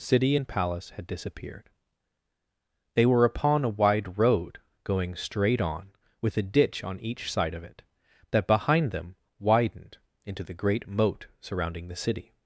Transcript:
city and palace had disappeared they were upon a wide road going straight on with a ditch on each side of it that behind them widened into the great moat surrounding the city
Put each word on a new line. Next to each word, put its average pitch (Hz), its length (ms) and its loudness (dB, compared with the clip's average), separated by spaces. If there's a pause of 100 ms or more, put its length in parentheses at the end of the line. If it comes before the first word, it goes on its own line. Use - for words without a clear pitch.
city 131 340 2
and 139 140 0
palace 90 440 -4
had - 160 -12
disappeared - 640 -10 (1200)
they 117 100 6
were 123 200 6
upon 147 400 2
a 107 100 -2
wide 104 420 2
road 104 420 2 (260)
going 90 320 -2
straight 110 440 0
on 87 300 -4 (300)
with 110 160 -2
a 107 60 0
ditch 104 420 0
on 95 160 -8
each - 320 -8
side 85 220 -2
of 82 100 -12
it - 160 -20 (500)
that 107 160 2
behind 143 440 2
them 85 260 -8 (220)
widened 110 580 0 (300)
into - 160 -8
the 90 100 -10
great 101 340 0
moat 101 420 -2 (120)
surrounding 85 480 -6
the 87 80 -10
city - 360 -4 (120)